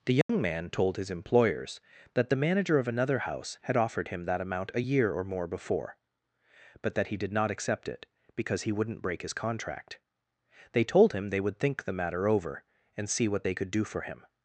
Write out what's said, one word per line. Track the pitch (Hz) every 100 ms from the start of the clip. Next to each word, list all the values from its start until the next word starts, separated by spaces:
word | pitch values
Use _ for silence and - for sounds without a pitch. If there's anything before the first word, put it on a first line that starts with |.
The | -
young | 127 - 226
man | 92 82 85
told | - 95 92
his | 95
employers | 90 - 120 113 65 65 - _ - -
that | - 120
the | 135
manager | 151 190 185 151
of | 123
another | 117 135 131
house | 87 69 - -
had | - 123
offered | 113 - 87
him | 90
that | 87 90
amount | 92 92 95
a | 120
year | 123 139 107
or | 82
more | 95 92 87
before, | 92 - 90 58 - _ _ _ _ _ - - -
but | 110
that | 107 98
he | 98
did | 98
not | 107 107
accept | 98 - 107 -
it | 62 - _ _
because | - 113 101
he | 113
wouldn't | 104 107 107
break | 95 85
his | -
contract. | - 113 113 - 71 - - _ _ _ _ _ - -
They | 120
told | 113 185 220
him | 98 101
they | 98
would | 101 101
think | 143 135
the | -
matter | 92 87 87 101
over | 107 82 69 _ _ _
and | - 104
see | - 110
what | 101
they | 95
could | 92 95
do | 107
for | 101 87
him. | - 64 - _